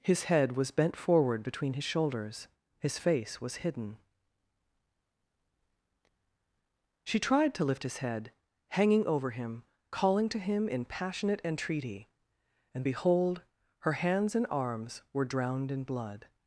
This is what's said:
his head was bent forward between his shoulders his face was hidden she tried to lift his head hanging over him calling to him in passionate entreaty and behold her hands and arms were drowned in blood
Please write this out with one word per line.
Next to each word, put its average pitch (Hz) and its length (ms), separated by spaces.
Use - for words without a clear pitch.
his 180 220
head 135 320
was 135 160
bent 156 240
forward 127 480
between 135 300
his 143 100
shoulders 123 640
his - 180
face 143 420
was - 180
hidden 113 400
she - 160
tried 285 360
to 160 100
lift 135 180
his 127 140
head 113 360
hanging 214 380
over 135 260
him 117 320
calling 202 400
to 226 80
him 208 320
in 123 160
passionate 196 580
entreaty 143 640
and 131 120
behold 175 580
her 160 140
hands 185 420
and 226 140
arms 120 520
were 139 120
drowned 131 460
in 135 120
blood 117 440